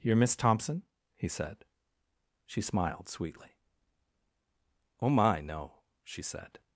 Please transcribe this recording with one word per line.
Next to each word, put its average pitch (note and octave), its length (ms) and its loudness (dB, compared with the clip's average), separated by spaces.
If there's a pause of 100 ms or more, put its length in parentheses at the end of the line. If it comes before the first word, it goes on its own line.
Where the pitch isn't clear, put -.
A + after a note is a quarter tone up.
"You're A2+ 140 4
Miss A#2 200 6
Thompson?" B2 480 2 (300)
he - 140 -6
said. - 360 -8 (840)
She - 120 -6
smiled F2 480 -4
sweetly. - 480 -10 (1400)
"Oh, B2 100 0
my, G#2+ 320 4
no," D2+ 420 -10 (200)
she - 200 -12
said. - 340 -12 (180)